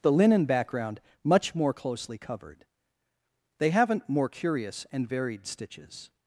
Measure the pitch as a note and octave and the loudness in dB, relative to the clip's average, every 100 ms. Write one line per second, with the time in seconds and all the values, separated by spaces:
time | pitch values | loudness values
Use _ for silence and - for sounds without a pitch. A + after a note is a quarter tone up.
0 | D3+ D3 G#3+ G#3+ C#3 B2+ A#2 B2+ A2 G#2+ | 4 6 6 6 4 0 -2 -4 -6 -8
1 | _ _ C#3+ F#3+ - E3 C#3+ - C3+ A#2+ | _ _ 2 2 2 -2 -2 -2 -6 -8
2 | - A2 - A2+ D#2 D2 _ _ _ _ | -10 -12 -10 -12 -12 -20 _ _ _ _
3 | _ _ _ _ _ _ D#3 F#3+ A#3 G#3+ | _ _ _ _ _ _ 2 4 2 0
4 | - C#3+ C3+ - E3+ D3+ G#2 - - C3+ | 0 0 0 -2 -4 -4 -6 -12 -10 -8
5 | A#2+ C3 B2+ G#2 G2 - A2 - D2 - | -4 -4 -4 -8 -12 -12 -14 -14 -20 -20
6 | - _ | -20 _